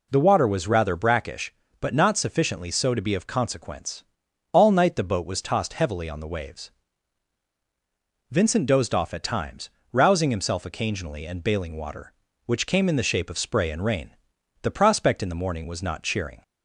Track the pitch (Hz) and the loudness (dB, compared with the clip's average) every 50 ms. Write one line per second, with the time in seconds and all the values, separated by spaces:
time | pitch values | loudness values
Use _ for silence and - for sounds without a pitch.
0 | _ _ - 139 143 190 202 185 135 107 98 95 87 101 110 113 110 95 87 85 | _ _ 0 4 6 6 6 6 6 2 2 0 0 2 2 2 4 2 -2 0
1 | 110 117 120 113 - - 62 - - - _ _ _ _ _ _ - 139 110 143 | 2 2 2 2 0 -4 -10 -10 -12 -12 _ _ _ _ _ _ -6 -2 2 2
2 | 175 214 208 - - 110 - - 156 - 104 - 87 85 - - - 131 123 117 | 2 2 2 0 -4 -2 0 0 -2 -2 -4 -8 -8 -6 -4 -2 0 0 0 0
3 | 95 107 101 90 - - - 127 120 - - 82 - - 73 69 - - - - | -2 -2 -2 -2 -4 -4 -2 -2 -2 -2 -4 -10 -12 -14 -14 -12 -12 -14 -14 -14
4 | _ _ _ _ _ _ _ _ _ _ - 165 202 220 196 180 180 175 - - | _ _ _ _ _ _ _ _ _ _ 6 6 6 8 6 4 4 2 2 -2
5 | 104 87 98 90 85 82 95 - - - 127 110 87 - - - 165 131 101 87 | -2 0 -2 -2 -2 -4 -6 -8 -4 -2 -2 -2 -2 -4 -2 -2 -2 -2 -2 -6
6 | 82 80 76 78 78 80 85 80 71 69 78 - - - _ _ _ _ _ _ | -6 -8 -8 -10 -8 -8 -8 -8 -8 -10 -14 -18 -20 -20 _ _ _ _ _ _
7 | _ _ _ _ _ _ _ _ _ _ _ _ _ _ _ _ _ _ _ _ | _ _ _ _ _ _ _ _ _ _ _ _ _ _ _ _ _ _ _ _
8 | _ _ _ _ _ _ 120 151 214 220 - 226 147 117 135 135 123 - - 92 | _ _ _ _ _ _ 0 2 2 4 2 2 4 4 4 2 4 2 0 0
9 | 85 - - 82 - - 123 104 76 67 64 - - - _ _ _ _ - 120 | 0 -2 -6 -10 -6 -4 -4 -4 -4 -6 -10 -14 -18 -18 _ _ _ _ 2 4
10 | 143 180 196 160 165 143 120 95 - - 101 90 - 92 - - 113 110 104 92 | 6 6 6 4 2 0 0 0 -2 -2 -4 -4 -4 -10 -6 -4 -4 -4 -4 -6
11 | 90 78 76 76 78 80 90 90 80 110 107 101 90 82 80 78 78 73 - - | -8 -8 -10 -10 -8 -8 -8 -4 -2 0 0 0 -2 -6 -8 -8 -8 -8 -10 -12
12 | - - _ _ _ _ _ _ _ - 117 113 - - - 190 190 185 160 131 | -16 -18 _ _ _ _ _ _ _ -4 -4 -4 -2 0 0 2 2 2 2 0
13 | 104 - - 95 85 - 85 - - - - 113 87 80 76 80 95 113 110 82 | 0 0 -2 -2 -2 -4 -6 -8 -6 -2 0 0 0 0 -2 -2 -2 -2 -2 -2
14 | 62 - _ _ _ _ _ _ _ _ _ _ - 113 - - 196 220 208 - | -6 -12 _ _ _ _ _ _ _ _ _ _ -6 -6 0 2 2 2 2 4
15 | - 139 117 - 107 90 85 85 90 92 85 80 80 82 85 85 95 90 78 - | 0 0 0 0 -4 -6 -4 -4 -4 -4 -4 -6 -8 -10 -8 -6 -4 -6 -6 -4
16 | - - - 104 80 - - - _ _ _ _ | -6 -6 -4 -4 -6 -6 -10 -18 _ _ _ _